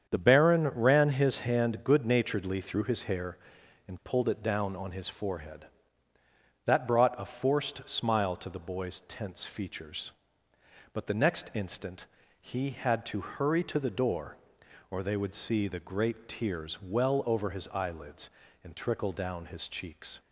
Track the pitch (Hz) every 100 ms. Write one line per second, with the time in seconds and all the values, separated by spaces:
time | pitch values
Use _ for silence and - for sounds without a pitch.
0 | _ 101 87 135 165 170 151 127 120 147
1 | 147 135 139 - 120 120 117 110 - 147
2 | 117 123 113 104 92 95 - 104 104 117
3 | - 92 90 - - - - _ - 92
4 | - 127 117 107 107 104 101 92 95 92
5 | 90 - 101 87 76 73 - _ _ _
6 | _ _ _ _ _ _ - 127 123 120
7 | 123 - 104 - 135 143 - - - -
8 | 117 110 98 90 98 87 85 92 92 -
9 | - - 101 - - - 92 - 78 90
10 | - _ _ _ _ _ _ - - 110
11 | - 104 151 180 - 113 92 - 90 92
12 | - _ _ _ - 123 135 - 131 113
13 | - 104 - - 143 165 170 151 131 98
14 | 127 85 69 - _ _ - - _ 92
15 | 95 104 98 - - 113 101 87 - 95
16 | 113 117 - - 110 85 78 - 90 110
17 | 131 139 123 113 98 92 - 98 92 82
18 | 73 78 - _ - _ 87 - - 113
19 | 104 90 92 87 82 87 - - 90 80
20 | - - _